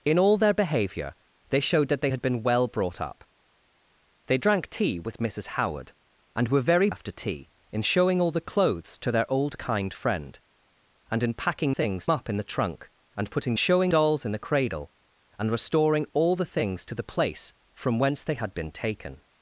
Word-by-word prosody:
In 155 Hz, +3 st, +3 dB
all 195 Hz, +3 st, +7 dB
their 215 Hz, -1 st, +4 dB
behaviour 150 Hz, -, -1 dB, 0.4 s
they 135 Hz, -, +3 dB
showed 150 Hz, -1 st, +3 dB
that 145 Hz, -2 st, +1 dB
they 145 Hz, -, +2 dB
had 130 Hz, -2 st, -1 dB
been 125 Hz, -3 st, -1 dB
well 125 Hz, 0 st, +3 dB
brought 90 Hz, -4 st, -3 dB
up. -, -, -8 dB, 1.0 s
"They 130 Hz, -, +4 dB
drank 205 Hz, +5 st, +2 dB
tea 205 Hz, -, 0 dB
with 110 Hz, +7 st, -9 dB
Missus 115 Hz, -2 st, -3 dB
Howard, -, -, -2 dB, 0.5 s
and 120 Hz, +1 st, +2 dB
were 140 Hz, +4 st, +3 dB
very 180 Hz, +4 st, +5 dB
after -, -, -6 dB
tea 85 Hz, -, -6 dB, 0.2 s
in 110 Hz, -, -2 dB
showing 180 Hz, +9 st, +4 dB
all 175 Hz, -1 st, +3 dB
the 165 Hz, 0 st, -4 dB
clothes 145 Hz, -, 0 dB
to -, -, -2 dB
their 115 Hz, 0 st, +1 dB
old 140 Hz, +2 st, 0 dB
kind 100 Hz, -5 st, -2 dB
friend, 75 Hz, -, -3 dB, 0.7 s
and 115 Hz, +2 st, 0 dB
in 115 Hz, -1 st, 0 dB
packing 155 Hz, 0 st, -1 dB
things 95 Hz, -4 st, -2 dB
up 150 Hz, -7 st, 0 dB
in 105 Hz, -, -1 dB
the 105 Hz, 0 st, -4 dB
trunk, -, -, -3 dB, 0.3 s
and -, -, -4 dB
putting 120 Hz, -, -1 dB
showing 180 Hz, +8 st, +4 dB
dolls 155 Hz, -2 st, +4 dB
in 105 Hz, -3 st, -3 dB
the 105 Hz, -, -6 dB
cradle, 120 Hz, -, -1 dB, 0.5 s
and 110 Hz, +1 st, -1 dB
restoring 155 Hz, +5 st, +3 dB
all 165 Hz, +5 st, +3 dB
the 185 Hz, -2 st, -4 dB
things 95 Hz, -5 st, -2 dB
to -, -, -8 dB
the -, -, -7 dB
place -, -, -1 dB, 0.2 s
from 120 Hz, -3 st, -1 dB
whence 135 Hz, +3 st, +1 dB
they 155 Hz, -, -2 dB
had 110 Hz, -6 st, -6 dB
been 80 Hz, -2 st, -6 dB
taken. 85 Hz, -8 st, -6 dB
130 Hz, 195 wpm, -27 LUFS, 110-160 Hz, 1.0 s, all